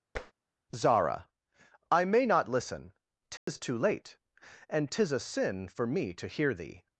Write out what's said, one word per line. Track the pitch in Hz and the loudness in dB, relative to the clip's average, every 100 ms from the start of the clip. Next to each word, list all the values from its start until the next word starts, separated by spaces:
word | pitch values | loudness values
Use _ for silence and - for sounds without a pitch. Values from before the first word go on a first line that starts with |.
| _ - - _ _ _ _ | _ -12 -12 _ _ _ _
Zara. | 120 143 113 78 50 - _ _ _ _ _ _ | 0 4 4 4 -2 -10 _ _ _ _ _ _
I | 165 | 2
may | 185 226 254 | 6 4 6
not | 170 - | 4 4
listen, | 127 - 80 67 _ _ _ _ | -2 -2 -12 -12 _ _ _ _
'tis | - - - | -10 -10 -8
too | - 117 | -6 0
late, | 185 - - - _ _ - - - | 0 -2 -10 -20 _ _ -20 -20 -4
and | 156 147 | -2 -2
'tis | - 190 | 0 0
a | 127 | 0
sin | - 269 202 95 95 | -4 -4 -2 -4 -8
for | - 117 | -4 -2
me | 170 117 | -2 -4
to | 87 101 | -8 -10
hear | - 147 | -2 0
thee. | 92 73 87 _ | -2 -8 -14 _